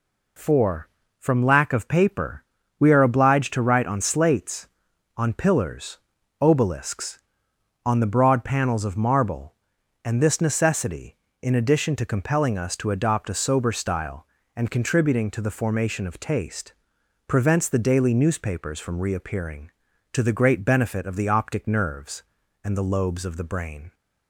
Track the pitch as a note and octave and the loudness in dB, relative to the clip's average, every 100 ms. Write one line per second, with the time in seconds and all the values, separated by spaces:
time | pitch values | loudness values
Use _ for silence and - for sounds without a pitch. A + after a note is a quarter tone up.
0 | _ _ _ - - D3 G#2 E2 - _ | _ _ _ -10 2 4 2 0 -10 _
1 | _ _ - B2 B2 C#3 D3 A#2+ - D#3+ | _ _ -2 2 6 4 4 -2 0 2
2 | G3 - C#2 D2+ _ _ _ _ D3 C#3+ | 2 0 -6 -8 _ _ _ _ 6 6
3 | C3+ B2+ C3 C#3+ - C3 A#2+ B2 G2+ G2+ | 6 6 4 4 0 -2 2 2 2 -4
4 | - D3+ E3 A#2+ - - - _ _ _ | -2 0 2 2 -2 -14 -14 _ _ _
5 | _ - A#2 - F#3+ E3+ E2 B1 - - | _ -4 -4 0 0 2 0 -8 -16 -18
6 | _ _ _ _ D3+ D3+ G#2 C#2+ - - | _ _ _ _ 4 4 2 -2 -10 -10
7 | - - _ _ _ _ _ _ A#2+ A#2+ | -12 -14 _ _ _ _ _ _ -2 0
8 | A2 B2 C3 C3 - C3+ C3 A2+ G#2 F2+ | 2 4 4 2 0 -2 0 -2 -4 -2
9 | A2+ C#3 A2 C#2+ C#2 _ _ _ _ _ | 2 2 0 -4 -12 _ _ _ _ _
10 | A#2 A#2 D3+ - D#3+ - D#3+ D3+ - D2+ | -4 2 2 2 -2 2 0 0 -6 -8
11 | B2+ _ _ _ B2+ B2+ A2+ D3 - C#3+ | -14 _ _ _ -2 0 2 2 0 -4
12 | A#2 A2 - D3 C#3+ G2 F2+ - G#2+ G2 | -4 -4 -2 -2 0 -2 -6 -6 -4 -2
13 | A2+ G#2+ - F#2+ - C3+ A#2+ G#2 - E2+ | 0 0 -2 -6 0 0 0 -2 -4 -4
14 | D2 C#2 _ _ _ - A#2 B2 A2+ E3+ | -6 -12 _ _ _ -6 -4 -2 0 2
15 | D3+ A#2+ G#2+ - G#2+ - A2+ A2 A2+ - | 2 0 -2 -4 -6 -4 -2 0 -2 -4
16 | F#2 - - C#3+ D#2 - - _ _ _ | -8 -8 -4 -4 -4 -12 -16 _ _ _
17 | _ _ - C3+ C3 E3 - B2+ A#2 C3 | _ _ -2 2 4 2 2 0 2 2
18 | B2+ A#2 D3+ D#3 A2 E2+ D#2 D#2 - F2 | 4 4 2 0 -4 -6 -8 -10 -8 -4
19 | F#2+ F#2 - G2+ E2+ D2 D2+ _ _ _ | -2 -4 -6 -8 -6 -10 -16 _ _ _
20 | _ - A#2 G#2+ B2+ A#2 G2+ C3 A#2+ G2 | _ -2 -2 2 2 2 0 0 0 -4
21 | F#2+ F#2 G2+ G#2+ - G#2 - G#2+ F2 C#2+ | -6 -4 0 0 -2 -6 -2 0 -2 -6
22 | C#2+ - _ _ _ _ G2+ G2 F#2+ G2 | -14 -16 _ _ _ _ -4 -2 0 0
23 | F#2 F2+ F#2 E2 E2+ F#2 E2 D2 E2 _ | -2 -4 -8 -8 -6 -6 -8 -12 -18 _
24 | _ _ | _ _